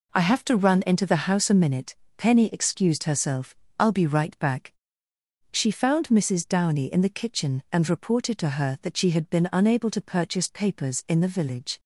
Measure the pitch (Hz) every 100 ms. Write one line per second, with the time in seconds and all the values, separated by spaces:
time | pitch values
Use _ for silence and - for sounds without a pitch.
0 | _ 190 175 262 - 226 190 185 190 180
1 | 190 165 185 202 - 196 160 131 - -
2 | - - 220 240 220 180 - - 185 151
3 | - 143 151 131 131 - - - 220 196
4 | 160 151 156 - 147 131 - _ _ _
5 | _ _ _ _ _ - 226 - 254 302
6 | 302 214 - 180 - 185 170 147 131 180
7 | 190 - 233 - 147 131 _ 170 160 175
8 | - 240 240 220 156 139 139 135 185 -
9 | 185 165 160 175 175 185 208 233 226 202
10 | - 180 170 185 - - 202 - 135 131
11 | - 165 185 185 143 123 - -